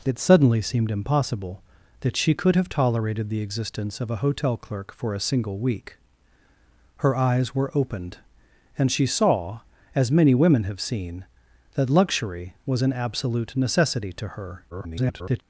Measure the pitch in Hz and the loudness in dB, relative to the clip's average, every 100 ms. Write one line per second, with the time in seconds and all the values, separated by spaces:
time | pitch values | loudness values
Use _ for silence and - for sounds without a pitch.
0 | - 123 - 180 135 113 - 120 110 104 | -4 -2 6 8 8 4 0 -2 0 -2
1 | 101 147 131 107 92 98 - - _ _ | 0 0 0 -4 -8 -10 -18 -20 _ _
2 | 127 - - 156 185 180 180 - 127 117 | -4 0 0 2 2 2 0 0 0 0
3 | 110 110 107 110 104 107 107 - 104 - | -2 -4 -4 -4 -4 -6 -6 -6 -6 -6
4 | 117 110 143 143 139 117 - 101 98 - | -6 -2 -2 0 -2 -4 -6 -10 -10 -8
5 | 117 101 - 131 107 98 127 110 - - | -6 -4 -2 -2 -2 -4 -2 -4 -8 -20
6 | _ _ _ _ _ _ _ _ _ - | _ _ _ _ _ _ _ _ _ -2
7 | 143 127 127 123 127 135 135 147 131 98 | 0 2 2 2 0 -2 -2 -2 -2 -4
8 | 90 - _ _ _ _ _ - 131 - | -8 -12 _ _ _ _ _ -2 0 2
9 | 131 - 208 107 85 113 _ _ _ - | 0 2 2 2 -2 -12 _ _ _ 0
10 | 120 160 151 127 175 131 98 98 - 113 | 2 6 6 6 6 4 2 -6 -6 -6
11 | 87 90 - _ _ _ _ - 127 156 | -6 -10 -14 _ _ _ _ -2 2 4
12 | 190 - 104 87 90 - - 127 131 123 | 4 -2 -6 -8 -12 -12 -4 0 0 0
13 | 120 - 127 117 113 131 127 - 156 123 | -4 -4 -2 -2 -2 -2 0 2 0 -2
14 | 101 - 104 - 95 92 _ 90 85 82 | -8 -8 -10 -10 -12 -14 _ -12 -8 -2
15 | 127 - 120 131 | -2 -2 -4 -4